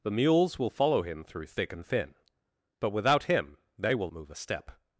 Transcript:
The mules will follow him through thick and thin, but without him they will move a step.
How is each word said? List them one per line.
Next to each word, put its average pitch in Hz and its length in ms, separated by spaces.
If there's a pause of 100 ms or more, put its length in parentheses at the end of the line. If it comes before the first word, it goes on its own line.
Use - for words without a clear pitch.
The 107 80
mules 160 460
will 117 140
follow 139 320
him 80 200
through 80 220
thick - 260
and 85 140
thin, 92 300 (640)
but 113 100
without 110 360
him 78 320 (200)
they 107 160
will 98 180
move 80 200
a - 40
step. - 360 (280)